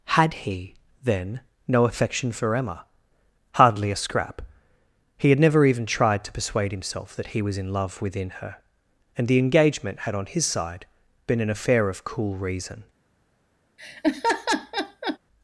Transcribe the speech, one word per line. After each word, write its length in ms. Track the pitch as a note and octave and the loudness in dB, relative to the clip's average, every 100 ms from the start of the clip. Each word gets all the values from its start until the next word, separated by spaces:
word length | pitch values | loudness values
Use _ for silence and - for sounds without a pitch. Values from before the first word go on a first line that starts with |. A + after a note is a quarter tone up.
Had 280 | - - D#3+ | 2 2 2
he, 420 | - - F#2 F#2 _ _ _ | 0 -8 -8 -10 _ _ _
then, 380 | B2 G2 F#2 B2 _ _ - | -2 -2 -2 -10 _ _ 0
no 180 | B2 | 4
affection 460 | A#2+ - A2+ - B2 | 4 2 -2 -2 -4
for 240 | - A2+ | -2 -2
Emma? 300 | A#2 B2 E2+ - _ _ _ _ _ _ | -2 -4 -10 -16 _ _ _ _ _ _
Hardly 380 | - B2+ G#2 G#2 | 6 6 6 -4
a 40 | |
scrap. 460 | G2 - A2+ E2 - - _ _ _ _ _ _ _ | -4 -4 -4 -6 -10 -16 _ _ _ _ _ _ _
He 120 | C#3+ | 4
had 100 | C3+ | 6
never 260 | D#3+ D3+ | 6 6
even 200 | C#3 A#2+ | 4 4
tried 380 | A2 - A2+ G#2 | -4 2 2 2
'to 80 | - | -4
persuade 400 | - - A2 G2+ | -10 -6 -4 -4
himself 440 | G2 - F#2 F#2+ | -6 -8 -10 -10
that 120 | - - | -10 -6
he 140 | A#2 | -4
was 160 | G#2 G2 | -4 -4
in 160 | F#2+ | -4
love 280 | G2 F#2+ - | -4 -4 -6
within 300 | G2+ G2 F#2 - | -6 -6 -8 -10
her, 160 | G2+ - _ _ _ _ _ | -14 -16 _ _ _ _ _
and 120 | - A#2+ | -4 2
the 120 | B2+ | 4
engagement 680 | C3 D#3+ D3+ - G#2 - | 6 4 4 2 -10 -8
had 100 | - | -6
on 120 | G2+ F#2+ | -6 -4
his 200 | F3 - | -4 -4
side 380 | G#2+ E2+ F2 - _ _ _ - | -4 -6 -10 -20 _ _ _ -2
been 140 | A#2 | 0
an 100 | G#2+ | 0
affair 380 | G#2 - A#2+ G2+ | -2 2 2 2
of 160 | F2+ | -4
cool 320 | - - G#2 F#2+ | -10 -6 -4 -4
reason. 480 | F#2+ F#2 - G#2 - _ _ _ _ _ _ _ _ _ - - D#4 - A#4 A4 A#4 - - A4+ G4 _ B3+ - _ _ | -6 -6 -8 -14 -18 _ _ _ _ _ _ _ _ _ -20 -2 -2 0 0 0 -2 -4 -4 -8 -8 _ -8 -8 _ _